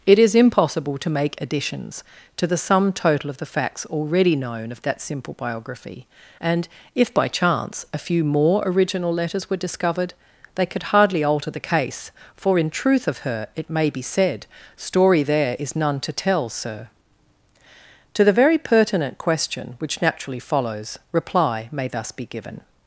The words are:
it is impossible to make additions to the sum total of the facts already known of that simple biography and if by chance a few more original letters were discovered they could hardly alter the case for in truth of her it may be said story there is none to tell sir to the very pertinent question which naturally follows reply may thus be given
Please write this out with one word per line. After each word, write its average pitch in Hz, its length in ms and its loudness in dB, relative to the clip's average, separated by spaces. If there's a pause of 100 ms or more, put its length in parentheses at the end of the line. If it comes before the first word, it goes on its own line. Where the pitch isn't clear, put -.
it 196 140 8
is 220 160 6
impossible 165 640 4
to 165 140 -4
make 147 260 0
additions 135 640 -6 (360)
to 180 80 0
the 170 100 0
sum 190 380 2
total 147 340 2
of 139 80 -8
the - 100 -10
facts - 400 -4
already 165 480 2
known 117 380 -6
of 120 100 -12
that - 200 -4
simple 143 320 -10
biography 120 720 -10 (340)
and 170 280 -2 (260)
if 247 180 2
by 127 160 0
chance - 640 -2
a 151 60 -6
few 170 260 0
more 151 440 2
original 180 440 0
letters 170 380 -4
were 190 80 -2
discovered 180 560 -4 (400)
they 185 140 0
could - 160 -8
hardly 190 400 4
alter 147 260 0
the 139 100 -8
case - 520 -2 (240)
for 185 240 2
in 156 100 0
truth 269 380 0
of 139 120 -4
her 113 360 -4
it - 140 -8
may 156 200 0
be 127 140 -6
said 165 420 -2 (300)
story 185 480 4
there 143 340 0
is - 180 -8
none 147 260 0
to - 100 -8
tell 165 360 -2
sir 110 420 -10 (1200)
to 208 100 2
the 202 80 8
very 285 280 4
pertinent 208 580 2
question - 640 -4
which - 240 -4
naturally 135 360 -4
follows 113 600 -4 (120)
reply 127 600 0
may 135 160 -4
thus 113 240 -6
be 120 160 -10
given - 340 -10 (240)